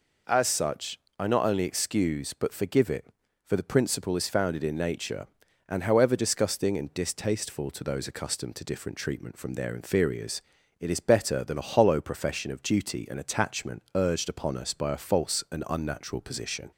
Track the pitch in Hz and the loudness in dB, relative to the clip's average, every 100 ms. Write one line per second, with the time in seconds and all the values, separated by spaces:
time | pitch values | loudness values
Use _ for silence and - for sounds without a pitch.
0 | _ _ - 123 123 - 76 - - - | _ _ 2 4 4 2 0 -2 -8 -12
1 | _ - 98 120 110 98 90 - - 110 | _ -4 2 4 4 2 0 -2 0 2
2 | 87 76 69 - - - 98 135 113 69 | 2 0 -6 -4 -4 -2 2 4 4 0
3 | - _ _ _ _ 95 - 139 120 - | -6 _ _ _ _ -2 2 2 2 -2
4 | 95 90 - 101 92 82 76 78 85 78 | -2 -2 0 0 2 0 -2 -2 -2 -2
5 | - 50 - _ _ _ - 95 90 110 | -6 -8 -8 _ _ _ -6 -4 4 6
6 | 123 120 113 - 104 - 98 98 71 - | 6 4 0 2 0 2 0 0 -4 -4
7 | 87 - 110 107 - - 69 - 73 69 | -4 -2 -2 -2 -4 -6 -6 -6 -4 -4
8 | 62 - - - 62 - - - - - | -6 -8 -6 -6 -6 -8 -8 -6 -6 -6
9 | - 65 - - 65 64 60 60 - 98 | -4 -4 -8 -10 -8 -4 -4 -6 2 4
10 | 80 58 55 - _ _ _ _ 85 85 | 4 2 -6 -10 _ _ _ _ -4 -2
11 | - 110 - 67 64 73 - - 107 78 | 6 4 6 -2 -2 -6 2 6 6 6
12 | - 78 73 - - 67 - 104 - 64 | 0 -4 -2 -4 -8 -6 2 2 2 -8
13 | 57 67 - - 104 - - 58 _ 95 | -6 -8 -4 -2 -2 -2 -8 -10 _ 2
14 | 90 82 - - 78 64 64 - 73 73 | 2 2 -2 -4 -4 -4 -8 -4 -2 -2
15 | - 92 76 - - 80 - 80 76 69 | 2 2 2 -4 -4 -8 -4 -4 -2 -6
16 | - 62 - - 57 - - | -6 -8 -6 -8 -6 -8 -10